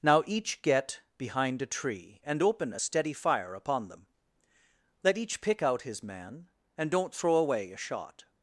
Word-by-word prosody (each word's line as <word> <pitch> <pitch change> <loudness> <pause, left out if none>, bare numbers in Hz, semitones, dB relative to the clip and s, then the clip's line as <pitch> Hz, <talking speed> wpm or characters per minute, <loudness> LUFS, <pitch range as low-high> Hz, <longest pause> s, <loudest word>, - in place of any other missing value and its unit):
Now 150 +1 +8
each 220 +2 -2
get 135 0 +2 0.2
behind 130 0 -1
a 135 - -2
tree 100 +1 -5
and 150 +2 -2
open 225 +4 +2
a - - -8
steady 155 -2 +1
fire 90 -8 +1
upon 125 0 -2
them. 90 +1 -20 1.0
Let 190 +2 +6
each 230 -1 -3
pick 215 0 +1
out 125 -1 +2
his 105 - -9
man 100 - -13 0.3
and 155 0 -1
don't 185 +2 +1
throw 170 -2 +3
away 140 - +2
a 95 - -14
shot. - - -7
145 Hz, 180 wpm, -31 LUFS, 110-175 Hz, 1.0 s, Now